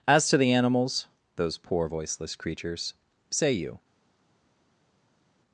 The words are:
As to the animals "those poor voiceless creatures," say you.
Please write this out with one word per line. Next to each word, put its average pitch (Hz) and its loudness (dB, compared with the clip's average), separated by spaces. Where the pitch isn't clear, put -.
As 151 4
to 156 6
the 131 4
animals 123 2
"those 85 -4
poor 85 -2
voiceless 80 -8
creatures," - -8
say 151 0
you. 78 -6